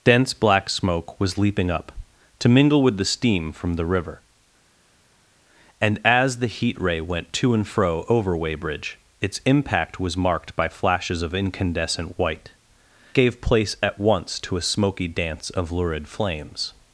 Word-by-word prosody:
Dense 125 +1 +6
black 100 -4 +4
smoke 85 -4 -2
was 95 -2 -1
leaping 100 -2 +1
up 80 -2 -4 0.5
to 125 -1 +4
mingle 145 +4 +7
with 130 -6 +4
the 95 - -1
steam 95 -7 +1
from 85 +1 -5
the 85 0 -3
river, 90 -1 -3 1.6
and 105 -1 +2
as 125 +2 +5
the 125 - 0
Heat 120 +2 -3
Ray 85 -3 -1
went 85 +1 -6
to 130 -2 +2
and 105 -3 0
fro 85 -2 0
over 115 -6 +2
Weybridge 80 -2 -5 0.2
its 100 -1 -4
impact 135 - +1
was 90 -2 -3
marked 90 -3 -1
by - - 0
flashes 90 -1 -1
of 85 +1 -5
incandescent 90 -3 -3
white, - - -3 0.6
gave 120 -2 +4
place 110 -4 +1
at 100 -1 0
once 100 -4 +1
to - - -4
a - - -6
smoky 95 -3 0
dance 80 -1 -4
of 85 -3 -5
lurid 80 -4 -3
flames. 80 -9 -5
95 Hz, 160 wpm, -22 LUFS, 85-115 Hz, 1.6 s, mingle